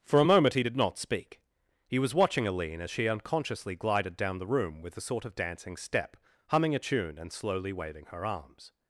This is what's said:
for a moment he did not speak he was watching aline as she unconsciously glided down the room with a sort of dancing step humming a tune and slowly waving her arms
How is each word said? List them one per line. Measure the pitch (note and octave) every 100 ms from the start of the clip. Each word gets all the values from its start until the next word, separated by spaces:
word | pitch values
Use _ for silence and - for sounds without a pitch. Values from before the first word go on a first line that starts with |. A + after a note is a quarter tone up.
for | - D3
a |
moment | D3+ G3 C#3
he | C3+
did | A#2+ B2+
not | G2+ -
speak | - G#2 - - _ _ _ _ _
he | C3
was | C3+
watching | C#3+ G3 - G#2+
aline | F2+ D#2+ D#2+
as | E2+
she | - A2+
unconsciously | A2 - D#3+ - A2+ G#2 F#2
glided | A2 G2+ F#2+ F2+
down | G2 F#2
the | F#2
room | C3+ F2+ D#2
with | E2+ -
a |
sort | - A#2
of | A#2 -
dancing | F2 F2 - F2
step | - A#2 - - _ _ _
humming | D#3 D#3+
a | C#3
tune | - B2+ E2+ D2+
and | E2+
slowly | - A2 F#2+ F#2+
waving | F#2 D#2 D2+ D2+
her | F2
arms | G#2 F#2 D2+ _ - _